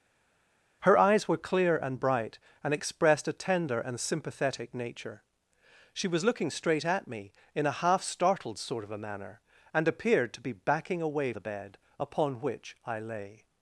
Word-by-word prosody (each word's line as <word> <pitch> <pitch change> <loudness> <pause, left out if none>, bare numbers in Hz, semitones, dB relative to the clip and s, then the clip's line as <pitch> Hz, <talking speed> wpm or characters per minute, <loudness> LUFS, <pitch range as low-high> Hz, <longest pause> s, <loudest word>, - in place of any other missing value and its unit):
Her - - +9
eyes 205 0 +6
were 170 - +3
clear 180 -3 +3
and 130 -4 -4
bright, 130 -5 0 0.3
and 145 - 0
expressed 155 +1 +3
a 155 - -1
tender 170 -11 0
and 120 -3 -6
sympathetic 135 -7 -3
nature. 120 -2 -9 0.7
She 195 - -2
was 175 +3 0
looking 240 0 +2
straight 160 -2 0
at 185 +3 +1
me 105 -4 -11 0.2
in 150 -2 +1
a 140 - -1
half 180 +2 +4
startled 175 - 0
sort 115 - -5
of 105 - -17
a 105 - -7
manner, 105 -2 -10 0.3
and 160 +1 +3
appeared 160 - +3
to - - -11
be 130 - -6
backing 155 - -1
away 145 -6 -1
the 105 - -12
bed 100 -2 -9 0.2
upon 145 -3 -2
which - - -6
I 115 -3 -4
lay. 110 -1 -10
140 Hz, 170 wpm, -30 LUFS, 115-170 Hz, 0.7 s, Her